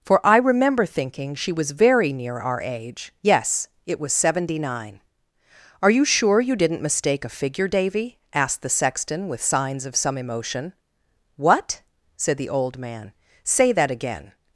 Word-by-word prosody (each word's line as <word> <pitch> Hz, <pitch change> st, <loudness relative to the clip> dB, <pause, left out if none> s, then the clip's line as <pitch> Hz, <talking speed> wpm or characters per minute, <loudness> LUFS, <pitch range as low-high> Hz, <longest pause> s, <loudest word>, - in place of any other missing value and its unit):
'For 195 Hz, -, +3 dB
I 210 Hz, +2 st, +9 dB
remember 260 Hz, -1 st, +3 dB
thinking 140 Hz, -2 st, -6 dB
she 145 Hz, -, -4 dB
was 160 Hz, -4 st, -3 dB
very 230 Hz, -, +5 dB
near 120 Hz, -2 st, -8 dB
our 125 Hz, +1 st, -4 dB
age. 120 Hz, -1 st, -10 dB
Yes, -, -, +3 dB, 0.2 s
it -, -, -5 dB
was 145 Hz, -5 st, -2 dB
seventy 165 Hz, 0 st, +1 dB
nine.' 120 Hz, -8 st, -8 dB, 0.8 s
'Are 195 Hz, +1 st, +7 dB
you 265 Hz, +6 st, +4 dB
sure 215 Hz, -7 st, +4 dB
you 255 Hz, +2 st, 0 dB
didn't 165 Hz, -4 st, 0 dB
mistake 145 Hz, -2 st, 0 dB
a -, -, -9 dB
figure, 140 Hz, -, -3 dB
Davy?' 205 Hz, +5 st, -2 dB
asked 135 Hz, -3 st, 0 dB
the 130 Hz, -, -7 dB
sexton, 155 Hz, +8 st, -1 dB
with 120 Hz, -8 st, -8 dB
signs 135 Hz, 0 st, -1 dB
of 135 Hz, -2 st, -11 dB
some 135 Hz, +1 st, +1 dB
emotion. 125 Hz, +6 st, -7 dB, 0.6 s
'What?' -, -, +2 dB, 0.4 s
said -, -, -1 dB
the -, -, -7 dB
old 130 Hz, -2 st, -3 dB
man. 115 Hz, -5 st, -12 dB, 0.3 s
'Say 255 Hz, -2 st, +4 dB
that 145 Hz, -, +2 dB
again. 120 Hz, -2 st, -8 dB
145 Hz, 165 wpm, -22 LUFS, 125-195 Hz, 0.8 s, I